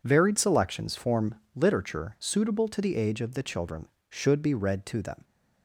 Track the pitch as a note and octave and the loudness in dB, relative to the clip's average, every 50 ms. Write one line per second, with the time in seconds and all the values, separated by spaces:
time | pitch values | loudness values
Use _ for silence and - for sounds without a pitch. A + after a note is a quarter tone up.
0 | - A#2+ C#3 D#3 F3+ G#3 G#3 - - G#3 E3 A#2+ F#2+ - - - G#2+ G#2+ - - | 2 4 4 6 6 4 2 2 2 4 4 4 4 2 -2 -8 -8 -8 -8 -4
1 | - B2 A#2 A2+ A2 G#2+ G#2+ - _ _ _ B2 D3+ G3+ F#3+ - F#2+ - - D#2 | -2 0 2 2 0 -2 -4 -8 _ _ _ 2 2 2 2 0 -4 -4 -8 -8
2 | D#2+ F2 - _ - - - G3+ A3 A3+ G#3 G#3+ A3 G#3+ - - G3 G3 - A2 | -8 -8 -12 _ -8 -2 0 0 0 0 0 -2 -2 -2 -2 -4 -2 -2 0 0
3 | A2 G#2+ A2 A2 A#2+ A#2 C3 C#3 C3 - - F2+ E2+ E2 E2 D#2+ - - _ _ | 0 0 0 -2 -4 -4 -4 -6 -8 -6 -4 -6 -4 -4 -6 -10 -10 -14 _ _
4 | _ _ - - - C#3 C#3+ D3 D3+ D3+ C#3+ A2 G2 G2 G2 G2 - - - A2+ | _ _ -14 0 2 2 2 4 2 -2 0 0 0 -2 -2 -2 -6 -6 -6 -6
5 | F#2 - - - - _ _ _ _ _ _ _ | -6 -6 -10 -12 -16 _ _ _ _ _ _ _